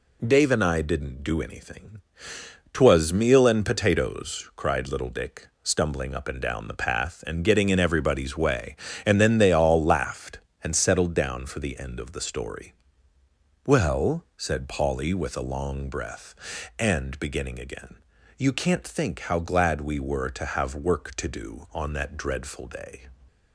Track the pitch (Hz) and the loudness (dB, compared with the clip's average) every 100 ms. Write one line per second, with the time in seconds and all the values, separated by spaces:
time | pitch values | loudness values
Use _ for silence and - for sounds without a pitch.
0 | _ _ 120 139 147 120 90 82 78 82 | _ _ 4 4 6 4 4 2 0 -2
1 | 71 65 73 80 60 - - - - 107 | -4 -8 -4 -2 -4 -12 -16 -18 -18 -20
2 | _ _ - - - - _ - 127 85 | _ _ -16 -16 -16 -20 _ 8 10 10
3 | 78 92 117 131 123 110 98 110 104 78 | 6 2 6 8 8 4 0 0 2 2
4 | 60 - - - - - 76 67 65 67 | 0 -6 -10 -12 -14 -6 -2 -2 -4 -6
5 | 64 62 67 - - _ - - 78 67 | -6 -6 -10 -12 -20 _ -4 0 0 -2
6 | 65 65 65 64 60 57 55 - - 58 | -6 -6 -8 -6 -6 -6 -8 -6 -2 -2
7 | 62 - - 82 85 104 101 92 87 78 | -4 -8 -8 -2 2 4 4 2 2 2
8 | 73 69 67 - 78 64 62 - - - | 0 -2 -4 -2 0 -2 -8 -14 -14 -4
9 | - 101 110 113 101 80 82 82 78 78 | 2 4 6 6 6 8 6 6 4 2
10 | 62 - - - _ _ 80 78 - 92 | 0 -8 -16 -20 _ _ -4 0 2 2
11 | 87 82 67 62 67 - 71 64 67 60 | 2 0 -2 -6 -8 -8 -8 -8 -10 -10
12 | 58 - - - 55 - - _ _ _ | -10 -8 -8 -6 -8 -10 -16 _ _ _
13 | _ _ _ _ _ _ - 139 82 67 | _ _ _ _ _ _ 4 4 4 2
14 | 90 165 _ _ - 69 67 - 71 64 | 0 -2 _ _ -4 -4 -4 -2 -2 0
15 | 76 92 69 - 64 65 69 67 69 67 | -2 -2 -4 -4 -6 -4 -4 -6 -6 -8
16 | 55 - - - - - - - 117 76 | -8 -12 -18 -18 -14 -12 -14 -2 0 0
17 | 67 67 78 71 65 62 64 - - - | -2 -6 -6 -4 -6 -10 -12 -14 -16 -20
18 | _ _ _ _ 135 131 180 175 - - | _ _ _ _ -2 0 0 -2 -2 -4
19 | 135 78 - 85 85 90 87 76 73 73 | -4 -6 -2 -2 0 2 2 0 -4 -4
20 | 67 69 67 - 69 - 67 73 80 85 | -4 -4 -4 -6 -6 -4 -4 -4 -2 -2
21 | - - - 62 53 55 - 82 76 71 | -2 -8 -8 -8 -12 -14 -12 -8 -6 -4
22 | 71 76 71 65 67 - 64 - - - | -6 -6 -4 -4 -6 -14 -12 -12 -14 -16
23 | - - - _ _ | -20 -20 -20 _ _